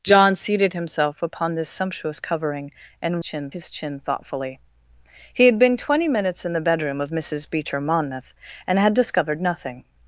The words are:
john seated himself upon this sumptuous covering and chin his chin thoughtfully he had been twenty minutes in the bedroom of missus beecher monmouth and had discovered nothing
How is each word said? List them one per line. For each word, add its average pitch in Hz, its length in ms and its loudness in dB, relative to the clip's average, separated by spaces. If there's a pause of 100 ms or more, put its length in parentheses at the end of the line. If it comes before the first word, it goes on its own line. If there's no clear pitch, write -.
john 196 320 6
seated 196 380 0
himself 160 480 -2
upon 165 320 -4
this 160 160 -2
sumptuous 180 500 -4
covering 147 520 -4 (320)
and 170 180 -2
chin 147 300 -6
his - 200 -10
chin 143 300 -8
thoughtfully 135 640 -6 (720)
he 254 120 6
had 220 120 6
been 247 180 4
twenty 302 300 0
minutes 196 380 0
in 170 80 -2
the 165 80 0
bedroom 156 400 0
of 147 100 -4
missus 156 360 -4
beecher 151 340 -4
monmouth 147 520 -4 (320)
and 185 140 2
had 208 160 4
discovered 160 460 2
nothing 135 420 -4 (240)